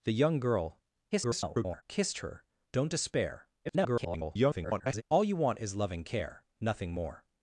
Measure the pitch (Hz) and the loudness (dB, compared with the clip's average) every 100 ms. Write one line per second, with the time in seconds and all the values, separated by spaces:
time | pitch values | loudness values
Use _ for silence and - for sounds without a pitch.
0 | - 110 151 156 120 107 80 - _ _ | 0 4 4 4 2 2 0 -8 _ _
1 | _ 208 120 - 78 - 92 85 - - | _ -2 0 -2 -2 0 -2 -6 -6 -2
2 | 190 - 87 - _ _ _ 127 156 165 | -2 -4 -8 -10 _ _ _ -2 0 -2
3 | - 143 85 - - _ - 190 156 120 | -2 0 -2 -4 -16 _ -4 0 2 2
4 | 87 85 80 98 135 120 82 214 160 104 | 0 -4 -4 2 2 2 -2 0 0 -4
5 | - 160 208 185 139 110 107 98 101 85 | 2 2 4 2 0 0 -4 0 0 -2
6 | 82 113 78 - _ _ 110 107 90 85 | -4 -4 -4 -8 _ _ -2 -2 -4 -4
7 | 80 - _ _ | -6 -8 _ _